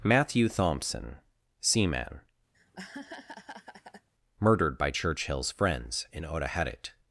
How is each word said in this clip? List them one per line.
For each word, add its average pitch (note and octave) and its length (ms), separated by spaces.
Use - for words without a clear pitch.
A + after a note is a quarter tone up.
MATTHEW A#2 460
THOMPSON, C2 680
seaman, E2 600
murdered F2+ 380
by C#2+ 140
Churchill's D2+ 640
friends C2 600
in D#2 140
Otaheite. D#2+ 680